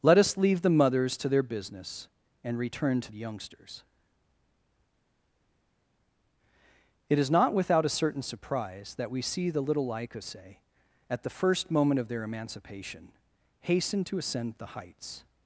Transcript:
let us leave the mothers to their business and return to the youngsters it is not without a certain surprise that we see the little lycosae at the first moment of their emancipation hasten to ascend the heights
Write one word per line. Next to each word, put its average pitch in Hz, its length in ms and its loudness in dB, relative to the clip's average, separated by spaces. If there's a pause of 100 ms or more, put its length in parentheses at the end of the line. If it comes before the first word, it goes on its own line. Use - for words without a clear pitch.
let 165 140 10
us 202 180 6
leave 190 280 2
the 185 60 6
mothers 131 480 4
to 143 120 -4
their 135 140 4
business 104 640 -10 (340)
and 117 140 -4
return 123 440 0
to 113 100 -12
the 107 80 -16
youngsters - 680 -12 (3250)
it 147 80 4
is 139 120 2
not 180 240 4
without 180 300 2
a 151 120 -2
certain 147 260 -2
surprise 101 760 -8
that 113 120 -6
we 127 100 -4
see 175 300 -2
the 151 120 -2
little 143 260 0
lycosae 110 720 -10 (520)
at 123 140 -4
the 123 60 -4
first - 400 2
moment 143 300 4
of 113 80 -4
their 113 160 -6
emancipation 107 880 -10 (500)
hasten 180 440 0
to 196 120 -6
ascend 117 400 -6
the 101 100 -14
heights - 560 -16 (220)